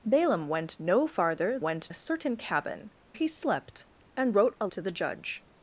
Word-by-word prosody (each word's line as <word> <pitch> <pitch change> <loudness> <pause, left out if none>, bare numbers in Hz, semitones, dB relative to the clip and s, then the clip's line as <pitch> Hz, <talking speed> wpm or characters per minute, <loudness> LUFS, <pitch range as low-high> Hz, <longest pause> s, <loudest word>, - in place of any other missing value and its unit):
Balaam 250 - +3
went 160 +1 -3
no 180 - +4
farther 175 - +1
went 160 -2 -3
a 170 - -13
certain 300 - -1
cabin, - - -3 0.2
he 320 -1 0
slept, 315 - -1 0.3
and 255 -4 +2
wrote 200 - +5
a 215 - 0
to - - -6
the 190 - -3
Judge. 175 - -4
205 Hz, 170 wpm, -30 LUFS, 165-275 Hz, 0.3 s, wrote